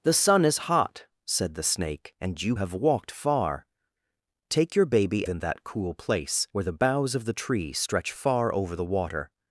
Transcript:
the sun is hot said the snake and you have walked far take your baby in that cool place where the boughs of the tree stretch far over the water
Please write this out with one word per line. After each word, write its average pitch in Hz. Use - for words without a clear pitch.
the 165
sun 190
is 151
hot -
said 87
the 80
snake -
and 82
you 110
have 98
walked 123
far 104
take 165
your 196
baby 104
in 87
that 82
cool 92
place -
where 98
the 87
boughs 131
of 117
the 113
tree 87
stretch -
far 120
over 92
the 87
water 87